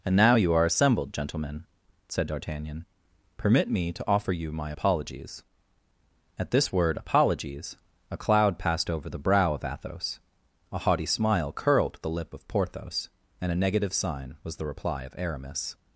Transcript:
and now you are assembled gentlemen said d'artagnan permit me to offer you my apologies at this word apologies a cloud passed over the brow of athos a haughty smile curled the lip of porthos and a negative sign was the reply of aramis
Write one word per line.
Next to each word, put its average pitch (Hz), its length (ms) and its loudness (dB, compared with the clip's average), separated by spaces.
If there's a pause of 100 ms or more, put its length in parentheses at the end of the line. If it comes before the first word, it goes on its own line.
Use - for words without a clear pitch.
and 95 120 2
now 113 200 6
you 92 180 4
are 82 120 6
assembled 85 480 2
gentlemen 76 520 -6 (440)
said 82 180 -2
d'artagnan 76 600 -6 (500)
permit 117 320 4
me 90 240 0
to - 160 -8
offer 101 240 0
you 82 180 -2
my 76 220 -4
apologies 76 760 -2 (960)
at - 140 -4
this 131 200 2
word 82 280 2
apologies 92 760 0 (340)
a 92 60 -4
cloud 107 420 4
passed 85 320 0
over 78 180 -4
the 73 160 -8
brow 92 300 4
of 69 100 -6
athos 69 540 -8 (520)
a 92 80 -4
haughty 87 280 2
smile 98 440 0
curled 113 500 2
the 82 100 -4
lip 82 240 -4
of - 120 -16
porthos 78 640 -4 (320)
and 90 100 0
a 87 100 0
negative 95 320 2
sign 67 500 -4
was 80 140 -8
the 80 100 -4
reply 71 360 -4
of 67 140 -12
aramis 69 600 -6 (180)